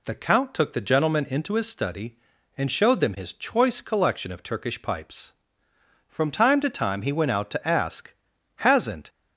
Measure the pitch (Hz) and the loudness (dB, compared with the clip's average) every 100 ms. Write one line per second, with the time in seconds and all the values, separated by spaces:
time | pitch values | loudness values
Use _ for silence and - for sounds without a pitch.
0 | - 107 - 208 269 - 147 123 98 135 | -6 -6 -2 -2 -2 -4 -2 -4 2 2
1 | 160 156 147 139 156 214 214 - 95 101 | 4 0 -2 -4 -2 -4 -4 -6 -6 -6
2 | 117 _ _ _ _ - 139 - 220 226 | -10 _ _ _ _ -6 -4 2 4 4
3 | 131 95 90 - - 220 254 - - 208 | 0 -2 -10 -10 -2 2 2 2 -2 2
4 | 156 - - 87 - 113 120 - - 85 | 2 0 -8 -8 -6 -4 -4 -4 -4 -4
5 | 78 - - _ _ _ _ _ _ _ | -6 -14 -16 _ _ _ _ _ _ _
6 | _ - 156 - 240 285 277 - 107 98 | _ -2 -2 4 4 4 0 0 0 0
7 | 120 143 147 101 104 - 156 165 82 - | 0 0 2 2 0 -4 0 0 0 -6
8 | - _ _ _ _ - 247 269 123 82 | -14 _ _ _ _ 0 2 4 0 -8
9 | - _ _ | -12 _ _